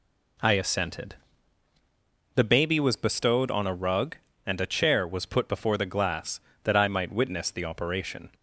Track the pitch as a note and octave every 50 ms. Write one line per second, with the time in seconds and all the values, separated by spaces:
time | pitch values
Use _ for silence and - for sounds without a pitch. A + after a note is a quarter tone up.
0 | _ _ _ _ _ _ _ _ - A2 G#2+ G2 F#2 - - G2 F2+ E2 - -
1 | - G2 - - _ _ _ _ _ _ _ _ _ _ _ _ _ _ _ _
2 | _ _ _ _ _ _ _ - A#2 G#2 A#2+ C3 D#3 D#3 D#3+ D#3 C#3+ C3 A2+ -
3 | - G#2+ - - - A#2+ A#2 B2+ C3 A#2+ - G#2 G2+ F#2+ F#2 F2+ F#2 F#2 F#2 G2
4 | B2 D#3+ - - _ _ _ _ _ G2 F#2 F2+ F#2 - - - E3 D#3+ C#3+ A2
5 | F#2 E2+ F#2 F#2 - _ - - - _ G#2+ - - A2 G#2+ G2 G2+ F#2 G2 G#2
6 | G2+ F#2 E2 D#2 - - - - _ _ _ _ _ A2 G2+ G2+ G2+ G2+ G2 F#2+
7 | F2+ D#2+ F2+ G#2 C3 - F2+ F2 F2 - - F2+ F2 E2 D#2+ - E2+ E2+ F2+ F#2+
8 | F2+ - - - E2 E2 _ _